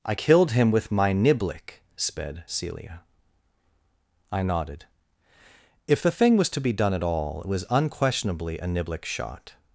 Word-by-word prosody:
"I 110 Hz, -, -2 dB
killed 160 Hz, -, +5 dB
him 120 Hz, -2 st, +4 dB
with 110 Hz, -1 st, 0 dB
my 100 Hz, -1 st, +2 dB
niblick," 105 Hz, -, 0 dB
sped 80 Hz, +3 st, -5 dB
Celia. 85 Hz, +1 st, -7 dB, 1.3 s
I 95 Hz, -, -2 dB
nodded. 85 Hz, -6 st, -4 dB, 1.0 s
If 145 Hz, -, +3 dB
the 175 Hz, -, +3 dB
thing 235 Hz, +2 st, +5 dB
was 190 Hz, -4 st, +3 dB
to 145 Hz, -, -4 dB
be 130 Hz, -3 st, 0 dB
done 100 Hz, -3 st, 0 dB
at 90 Hz, -1 st, -3 dB
all, 80 Hz, -1 st, -3 dB
it 95 Hz, -, -12 dB
was 95 Hz, -2 st, -3 dB
unquestionably 125 Hz, -, -1 dB
a 90 Hz, -, -9 dB
niblick 85 Hz, -2 st, -5 dB
shot. -, -, -8 dB
100 Hz, 155 wpm, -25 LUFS, 85-130 Hz, 1.3 s, killed